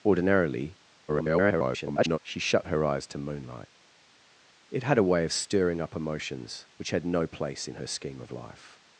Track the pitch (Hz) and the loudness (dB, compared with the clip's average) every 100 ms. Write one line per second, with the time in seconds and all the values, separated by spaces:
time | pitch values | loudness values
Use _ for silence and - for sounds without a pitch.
0 | 104 87 92 98 82 62 73 - _ _ | 4 4 6 4 4 -2 -6 -10 _ _
1 | - 76 78 82 101 85 64 62 - 71 | -4 -2 2 4 4 2 0 -2 -4 0
2 | 80 80 - 90 - 110 92 80 76 69 | 2 0 -2 -6 0 0 2 0 2 0
3 | - 71 71 73 62 62 50 _ _ _ | -4 -8 -6 -8 -10 -14 -16 _ _ _
4 | _ _ _ _ _ _ _ - 131 123 | _ _ _ _ _ _ _ -4 2 4
5 | 95 87 82 - - 101 90 85 78 87 | 6 4 2 -2 0 2 2 2 -4 -4
6 | 78 76 - 67 57 - - _ - 92 | -4 -4 -6 -10 -10 -14 -18 _ -4 -2
7 | 85 87 80 - 73 67 - 65 65 - | 0 0 -2 -4 -8 -6 -10 -10 -8 -8
8 | 73 67 60 60 57 - - - _ | -10 -12 -12 -12 -14 -18 -20 -20 _